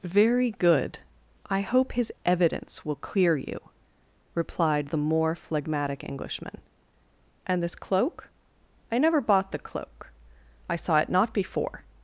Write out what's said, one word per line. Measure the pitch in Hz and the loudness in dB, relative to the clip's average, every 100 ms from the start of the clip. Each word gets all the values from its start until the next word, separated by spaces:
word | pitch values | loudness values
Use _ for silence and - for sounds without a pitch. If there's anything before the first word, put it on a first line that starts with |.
"Very | 175 190 220 247 247 | 2 4 4 4 0
good! | - 175 151 - - - _ _ _ | 2 4 4 2 -8 -20 _ _ _
I | - 196 | -4 -4
hope | 196 254 262 | 2 2 2
his | 240 226 - | -2 -2 -2
evidence | - 175 170 - - - | 0 4 2 0 -8 -8
will | 151 | -6
clear | 143 - 196 175 156 | -6 -4 2 2 2
you," | - - - _ _ _ _ _ _ | -2 -10 -12 _ _ _ _ _ _
replied | - 165 - 160 147 143 | -6 -4 0 0 0 0
the | 151 | -2
more | 151 160 160 | 2 2 0
phlegmatic | 170 - 156 151 151 143 139 | -2 -4 -4 -2 -2 -2 -4
Englishman. | - 139 - - - - _ _ _ _ _ _ _ _ - | -6 -8 -8 -8 -10 -14 _ _ _ _ _ _ _ _ -4
"And | 180 | -2
this | 170 - | -2 -6
cloak?" | - 190 262 - - _ _ _ _ _ _ | -2 0 0 -4 -20 _ _ _ _ _ _
"I | 240 | 0
never | 311 320 | 2 2
bought | 226 190 190 | 2 0 0
the | - | -8
cloak! | - - - - - - - - - - - | -8 -10 -10 -16 -20 -20 -20 -20 -20 -20 -6
I | 170 | -6
saw | - 156 | 2 2
it | - | 2
not | 185 226 | 0 2
before!" | - 185 - - - - - | -2 -2 -4 -4 -8 -20 -20